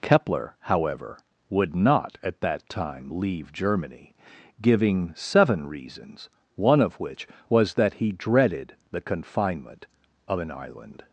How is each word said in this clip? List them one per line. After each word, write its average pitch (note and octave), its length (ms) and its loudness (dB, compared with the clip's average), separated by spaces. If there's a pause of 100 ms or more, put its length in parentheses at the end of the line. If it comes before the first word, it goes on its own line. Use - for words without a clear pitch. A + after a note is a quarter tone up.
Kepler, E2+ 600 2
however, C#2+ 560 -2 (320)
would F#2+ 260 0
not A2+ 480 2
at F#2 180 -6
that D#2 280 -4
time C#2 400 -8
leave E2+ 420 -6
Germany, D#2+ 640 -4 (480)
giving G#2 540 2
seven A#2 520 2
reasons, - 640 -16 (260)
one C3+ 260 4
of F#2 180 0
which - 280 -10 (220)
was A2+ 260 2
that G#2 200 2
he G#2+ 160 -2
dreaded G2 640 0 (160)
the F2+ 100 -6
confinement E2+ 840 -6 (400)
of F#2+ 120 -2
an D#2+ 120 -6
island. A#1+ 600 -14